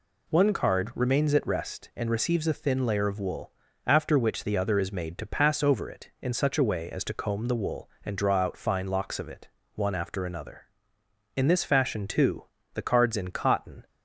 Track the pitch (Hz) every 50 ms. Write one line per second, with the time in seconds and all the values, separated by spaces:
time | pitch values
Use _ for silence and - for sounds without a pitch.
0 | _ _ _ _ _ _ 151 165 196 214 202 - - 113 95 95 95 117 - -
1 | 123 123 131 143 151 151 143 147 - - 95 82 - - - - - - _ -
2 | 117 117 117 110 - - 170 165 156 160 151 - - 143 131 131 131 117 107 104
3 | 104 104 101 107 101 95 82 71 65 - _ _ _ _ _ _ _ 123 135 156
4 | - - 156 135 120 110 - - - 107 104 92 95 101 104 101 98 92 101 95
5 | 82 80 85 - - - - - 143 151 147 - 147 143 135 104 80 57 50 -
6 | - - _ _ - 123 120 - - 135 - - 135 107 95 82 82 87 - 92
7 | - - 104 - - 101 101 104 113 120 123 117 101 85 76 67 - _ _ _
8 | - - 101 95 101 98 98 95 92 90 - - - 117 98 92 92 95 92 95
9 | 98 - - - 82 73 69 - - - _ _ _ _ _ - 104 101 101 87
10 | 85 - - 95 92 90 90 80 71 - - - - _ _ _ _ _ _ _
11 | _ _ _ _ _ _ _ 135 131 143 180 180 - - 143 135 127 - - 107
12 | 101 - - - 147 107 82 - - _ _ _ _ _ - 110 - - 123 120
13 | 120 117 110 110 90 92 - - - 131 120 - - - 69 69 - _ _ _